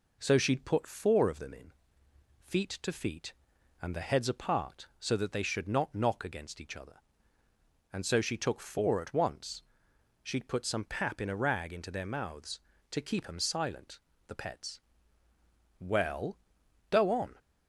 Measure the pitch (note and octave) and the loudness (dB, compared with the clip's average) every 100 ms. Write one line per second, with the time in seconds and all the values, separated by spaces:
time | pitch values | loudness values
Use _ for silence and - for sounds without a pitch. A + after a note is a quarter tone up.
0 | _ _ - C3+ - C3 - D#3+ - - | _ _ 4 6 6 0 2 0 0 -2
1 | G#3 A3 G#2+ D2+ C#2 C2 E2 _ _ _ | 4 6 4 0 -10 -12 -18 _ _ _
2 | _ - _ _ - F3+ G3 - - - | _ -20 _ _ -2 -2 0 -6 -6 -4
3 | A2 D#2+ - - _ _ _ _ F2 E2+ | -6 -6 -12 -16 _ _ _ _ -6 -4
4 | - C#3 A#2+ - - D3 D2 - - _ | 2 2 2 -2 0 0 0 -12 -20 _
5 | - A2 G2+ G#2 G2+ - F#2 B2+ D#3 G#2 | 0 2 2 0 -2 -2 2 0 2 2
6 | A#2 - F2+ D#2+ D2+ - - - C#2 - | 2 2 -6 -8 -12 -14 -12 -12 -14 -20
7 | _ _ _ _ _ _ _ _ _ F#2+ | _ _ _ _ _ _ _ _ _ -6
8 | F#2 A#2+ G#2+ A2+ - - - - G3+ G2+ | 2 2 2 0 0 -2 -4 0 2 2
9 | - D3 D3+ - - - _ _ _ _ | 2 2 0 -2 -12 -12 _ _ _ _
10 | _ _ - C3 - B2 - A2+ G#2 - | _ _ -4 -4 -2 -2 0 -2 -4 -2
11 | - - G2+ G2 C#3 G#2+ E2+ F2 F2+ F#2+ | -2 -2 -4 0 2 0 -2 -8 -6 -6
12 | F#2+ C#3 F#2+ D2+ - - _ _ _ - | -4 -4 -6 -8 -12 -12 _ _ _ -6
13 | - G#3+ - F2 - E3 D3+ C#2 - - | -2 -4 -4 -4 -2 0 -2 -4 -14 -20
14 | _ _ - - - B1+ - - _ _ | _ _ -14 -8 -8 -8 -12 -14 _ _
15 | _ _ _ _ _ _ _ _ F#2 G#2+ | _ _ _ _ _ _ _ _ 2 4
16 | D#2+ C#2+ B2 - _ _ _ _ _ A3 | 4 0 -4 -6 _ _ _ _ _ 4
17 | F#3+ A#3+ B1+ - _ _ | 6 2 -2 -10 _ _